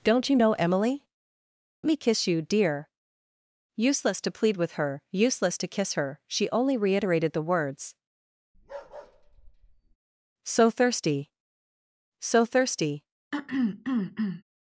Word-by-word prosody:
Don't 235 +4 +3
you - - +6
know 225 -3 +6
Emily? 215 +11 0 0.8
Me 315 0 +3
kiss 230 -7 +1
you, 165 -2 +1
dear!" 160 -4 0 0.9
Useless 235 -4 +1
to 195 - -3
plead 215 +4 +1
with 170 -2 -3
her; 145 -2 -4
useless 195 -3 +1
to 185 - -4
kiss 195 +1 -2
her; 145 -3 -4
she 205 - 0
only 255 +4 +1
reiterated 190 -6 +1
the 160 - -1
words, 155 -4 -2 2.5
"So 230 -1 +5
thirsty! 195 - 0 0.9
so 230 -1 +4
thirsty!" 205 - 0
200 Hz, 105 wpm, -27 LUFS, 160-230 Hz, 2.5 s, you